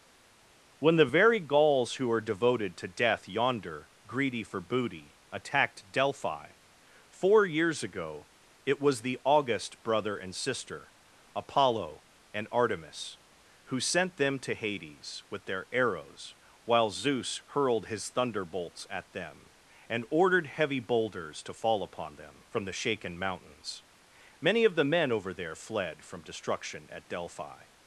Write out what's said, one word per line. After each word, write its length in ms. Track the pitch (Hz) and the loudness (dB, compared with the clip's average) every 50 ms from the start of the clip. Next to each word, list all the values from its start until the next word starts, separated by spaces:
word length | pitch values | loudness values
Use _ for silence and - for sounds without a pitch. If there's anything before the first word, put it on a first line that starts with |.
| _ _ _ _ _ _ _ _ _ - - - - - - - | _ _ _ _ _ _ _ _ _ -20 -20 -20 -20 -20 -10 4
When 180 | 135 156 170 | 4 6 8
the 100 | 160 151 | 8 6
very 340 | 127 127 165 202 233 233 220 | 6 8 6 6 6 6 4
Gauls 560 | 165 131 139 147 151 151 143 131 120 - - | 0 2 4 6 6 6 6 4 2 0 -2
who 160 | - 135 120 | -2 0 2
are 100 | 113 113 | 2 0
devoted 560 | 110 113 107 92 120 123 127 113 104 95 85 - | 0 -2 -2 2 4 2 4 2 -2 -4 -6 -8
to 100 | - 95 | -12 -12
death 400 | - - 120 113 101 - - - | -2 2 2 2 2 2 -2 -6
yonder, 640 | 92 110 120 127 127 107 87 87 78 76 78 - - _ _ 98 | -2 0 2 2 0 -2 -6 -10 -12 -12 -14 -18 -20 _ _ -8
greedy 340 | 107 127 139 135 120 117 | -4 -2 -2 -2 -2 -4
for 180 | 101 - - 98 | -8 -6 -8 -8
booty, 540 | 85 - 123 131 123 110 90 80 73 73 - _ _ _ | -6 -2 -2 -2 -2 -4 -6 -10 -16 -20 -20 _ _ _
attacked 600 | - 101 - - - 143 127 - - - - - | -12 -12 -8 0 2 2 2 2 0 -16 -20 -6
Delphi, 600 | - 135 135 139 135 - - 90 78 73 73 - - - _ - - - _ - - - - _ | -2 0 0 0 -2 -4 -6 -6 -6 -8 -12 -18 -20 -20 _ -20 -20 -20 _ -20 -20 -20 -20 _
four 380 | - - - 190 214 220 202 | -8 0 4 6 6 6 6
years 380 | 185 147 156 165 170 151 - - | 4 2 0 0 0 0 -2 -6
ago, 420 | 98 90 95 85 80 76 76 - _ - - - - - _ _ | -8 -6 -8 -8 -8 -10 -12 -14 _ -20 -20 -20 -20 -20 _ _
it 140 | 135 139 139 | -2 0 4
was 220 | 139 147 139 107 | 4 2 2 2
the 180 | 110 127 127 - _ | -2 -6 -6 -2 _
august 560 | 131 147 151 147 123 107 95 - - - - - | 4 4 4 4 2 -2 -2 -4 -8 -14 -8 -2
brother 320 | 117 110 107 98 107 101 | 0 0 0 0 -2 -6
and 180 | - 92 92 92 | -6 -10 -10 -8
sister, 560 | - - 135 120 - - - 87 73 - - - - - - - - - - - | -6 -6 -4 -6 -6 -8 -10 -12 -14 -14 -18 -20 -20 -20 -20 -20 -20 -20 -8 -8
Apollo 680 | 101 - - - 143 139 131 117 107 87 76 76 - _ _ _ _ _ _ | -8 -8 0 2 4 4 4 4 0 -4 -8 -12 -16 _ _ _ _ _ _
and 160 | - 107 107 - | -8 -8 -8 -2
Artemis, 680 | - 120 123 110 104 85 80 71 - - - - - - - - - - - - - - _ | 2 2 2 2 0 -4 -6 -14 -14 -14 -14 -14 -14 -18 -20 -20 -20 -20 -20 -20 -20 -20 _
who 120 | - 131 123 | -8 -6 -4
sent 380 | - - - 175 185 185 - | -2 0 2 2 0 0 0
them 240 | - 139 139 139 131 | 0 0 0 0 -2
to 160 | - - 110 | -4 -6 -6
Hades 680 | - 113 107 104 95 78 76 73 - - - - - - _ | -4 -4 -4 -4 -6 -10 -14 -16 -16 -16 -14 -14 -14 -12 _
with 140 | 110 95 - | -12 -12 -8
their 240 | - 98 95 - - | -6 -6 -6 -6 -4
arrows, 640 | - 123 127 117 92 78 71 - - - - - - - - - - - - | 0 0 2 2 0 -4 -8 -14 -18 -18 -18 -18 -18 -20 -20 -20 -20 -16 0
while 260 | - 117 117 113 107 | 4 4 4 4 2
Zeus 520 | 90 90 104 143 139 120 95 - - - - - | 0 -2 0 0 0 0 -2 -6 -8 -10 -12 -4
hurled 380 | - 143 139 131 117 110 - | 0 2 2 2 2 0 0
his 220 | - 113 101 - - | -4 -8 -8 -8 -4
thunderbolts 760 | - 127 127 123 101 104 95 82 90 95 85 80 - - - - | -2 0 0 0 -2 -4 -6 -4 -6 -6 -6 -6 -10 -14 -14 -8
at 220 | 101 90 - - | -8 -10 -10 -8
them 380 | - 98 87 78 71 - - - - - - - - - - - | -10 -10 -10 -10 -14 -18 -20 -20 -20 -20 -20 -20 -20 -20 -8 -4
and 160 | 113 117 117 - | -4 -4 -2 0
ordered 380 | 151 160 190 185 180 180 160 131 | 4 4 6 6 4 2 2 -2
heavy 320 | - - 156 139 139 131 | -2 -2 0 0 0 -4
boulders 640 | 113 - 123 117 110 107 - 92 82 78 73 - - | 0 0 0 2 2 0 -4 -8 -10 -10 -12 -12 -12
to 100 | - 90 | -12 -10
fall 300 | - - 113 113 101 90 | -2 0 0 0 0 -2
upon 320 | 82 - - 82 76 73 | -6 -8 -12 -12 -12 -12
them 300 | 76 78 76 71 - - - | -16 -18 -18 -20 -20 -20 -6
from 160 | - 117 101 | -6 -6 -4
the 80 | 92 | -4
shaken 460 | 87 - - 120 110 104 - 92 85 85 | -8 -4 -2 -2 -4 -2 -6 -10 -8 -4
mountains. 640 | 95 95 92 85 - 78 73 - - - - - - _ - - - _ - - - - - - | -4 -4 -6 -6 -12 -20 -20 -16 -14 -14 -14 -14 -18 _ -20 -20 -20 _ -20 -20 -20 -20 -16 0
Many 240 | - 170 214 233 226 | 2 2 4 6 4
of 100 | 214 170 | 4 4
the 100 | 165 143 | 4 2
men 280 | 139 160 175 160 131 | 4 4 2 2 2
over 220 | 117 107 92 95 90 | 0 0 -2 -4 -6
there 200 | - 90 80 80 | -6 -8 -8 -10
fled 480 | - - - 113 104 92 82 76 - | -12 -10 -4 -2 -2 -2 -2 -6 -12
from 200 | - - - 87 | -16 -16 -16 -14
destruction 680 | - - - - - - 104 - - - - 80 76 - | -14 -14 -14 -8 -4 -4 -4 -4 -6 -12 -12 -12 -14 -14
at 180 | - 85 - - | -16 -16 -10 -8
Delphi. 560 | 98 90 87 82 - - 76 71 67 - - - - _ _ | -8 -8 -8 -8 -10 -12 -12 -12 -12 -18 -20 -20 -20 _ _